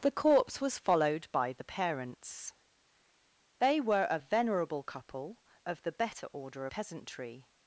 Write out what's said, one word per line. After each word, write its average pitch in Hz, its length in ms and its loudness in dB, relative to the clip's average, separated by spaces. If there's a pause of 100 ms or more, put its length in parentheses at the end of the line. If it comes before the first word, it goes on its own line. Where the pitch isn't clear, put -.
The 277 100 2
corpse - 480 4
was 269 200 -2
followed 156 520 4
by 131 220 0
the - 100 -12
parents. - 920 -6 (1040)
They 277 200 4
were 214 300 2
a 165 80 0
venerable 170 720 0
couple 139 580 -10 (240)
of 175 160 -6
the 170 80 -2
better - 360 -6
order 135 400 -10
peasantry. 131 800 -10 (180)